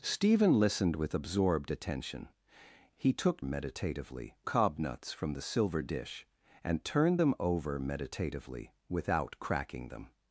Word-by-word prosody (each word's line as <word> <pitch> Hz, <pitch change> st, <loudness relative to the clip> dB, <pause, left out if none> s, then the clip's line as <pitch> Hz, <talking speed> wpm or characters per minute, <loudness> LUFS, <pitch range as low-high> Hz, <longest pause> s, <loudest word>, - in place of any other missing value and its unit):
Stephen 210 Hz, -, +5 dB
listened 100 Hz, -5 st, +3 dB
with 80 Hz, -1 st, -3 dB
absorbed 90 Hz, -5 st, +1 dB
attention. -, -, -6 dB, 0.7 s
He 130 Hz, -, +3 dB
took 180 Hz, +4 st, 0 dB
meditatively 70 Hz, -2 st, -6 dB
cob 75 Hz, -, +2 dB
nuts 70 Hz, -6 st, -4 dB
from 75 Hz, -, -4 dB
the 70 Hz, -, -8 dB
silver 95 Hz, -, 0 dB
dish, -, -, -7 dB, 0.4 s
and 85 Hz, -1 st, -2 dB
turned 165 Hz, +4 st, +4 dB
them 155 Hz, -6 st, +5 dB
over 80 Hz, -5 st, -1 dB
meditatively, 65 Hz, -2 st, -6 dB, 0.2 s
without -, -, -1 dB
cracking 60 Hz, 0 st, -4 dB
them. -, -, -14 dB
80 Hz, 130 wpm, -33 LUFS, 70-110 Hz, 0.7 s, Stephen